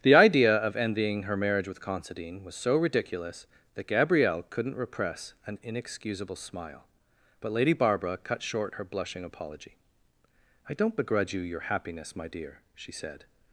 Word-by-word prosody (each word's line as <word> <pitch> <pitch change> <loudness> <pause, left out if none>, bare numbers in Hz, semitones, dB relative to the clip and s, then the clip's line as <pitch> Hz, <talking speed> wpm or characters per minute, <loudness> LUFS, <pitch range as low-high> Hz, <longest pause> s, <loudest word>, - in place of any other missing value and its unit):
The 140 +2 +10
idea 135 - +10
of 110 -1 0
envying 110 -3 0
her 100 +1 -3
marriage 100 -1 +1
with 95 - -10
Considine 90 0 -8
was 90 -2 -14
so 125 - +1
ridiculous 90 - -1 0.3
that - - -9
Gabrielle 85 +2 +4
couldn't 125 +3 -4
repress 125 -2 -6
an 105 -1 -9
inexcusable 105 -4 -7
smile, - - -12 0.5
but 110 - -6
Lady 125 +9 +4
Barbara 95 - +1
cut 120 - -5
short 105 -4 -4
her 105 - -8
blushing 90 -1 -7
apology. 75 -2 -13 0.9
"I - - -4
don't 220 +2 0
begrudge 100 - 0
you 95 - -3
your 85 -1 -7
happiness, 80 -3 -5
my - - -9
dear," - - -12
she - - -14
said. - - -10
105 Hz, 160 wpm, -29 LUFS, 90-115 Hz, 0.9 s, The